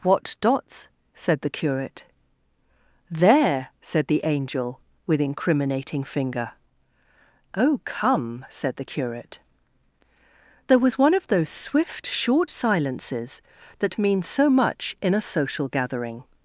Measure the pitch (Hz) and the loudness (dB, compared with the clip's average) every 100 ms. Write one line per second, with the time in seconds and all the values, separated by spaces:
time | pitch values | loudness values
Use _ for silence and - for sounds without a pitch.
0 | 180 190 - - 247 277 - - - _ | 2 2 0 -2 0 0 -2 -8 -8 _
1 | _ - - 151 147 - 151 135 135 - | _ -6 -2 0 -2 -4 -4 -4 -6 -12
2 | - _ _ _ _ _ _ _ _ _ | -20 _ _ _ _ _ _ _ _ _
3 | _ 160 180 285 233 135 131 _ - 156 | _ 2 6 6 4 0 -4 _ -2 -2
4 | 143 147 160 147 135 135 123 127 _ _ | 0 0 0 -2 -2 -4 -6 -8 _ _
5 | - 151 143 139 - 147 139 135 - 147 | -2 0 0 -2 0 0 0 -2 -4 -6
6 | 135 147 131 123 117 - _ _ _ _ | -4 -4 -4 -4 -8 -10 _ _ _ _
7 | _ _ _ _ _ 190 269 262 - - | _ _ _ _ _ 0 0 0 -6 -2
8 | 226 233 117 120 - - 135 127 131 - | 0 0 -2 -10 -8 -4 -4 -6 -8 -4
9 | 123 120 - - _ _ _ _ _ _ | -4 -6 -14 -20 _ _ _ _ _ _
10 | _ _ _ _ _ _ - 254 254 - | _ _ _ _ _ _ 2 4 4 4
11 | 277 370 - 185 156 - - 285 330 - | 4 4 2 0 2 0 2 0 0 -6
12 | - - - 277 349 - 233 190 143 131 | -6 -2 2 2 2 0 2 2 0 -4
13 | - 120 120 - _ - - - 196 - | -6 -6 -6 -10 _ -20 -20 -4 -4 0
14 | 202 196 175 - 294 262 196 - - - | 0 2 0 2 4 6 4 -2 -10 -4
15 | 185 208 - 160 135 - 135 139 127 123 | 0 0 0 0 -2 -2 -2 -2 -2 -4
16 | 120 117 - _ | -6 -8 -16 _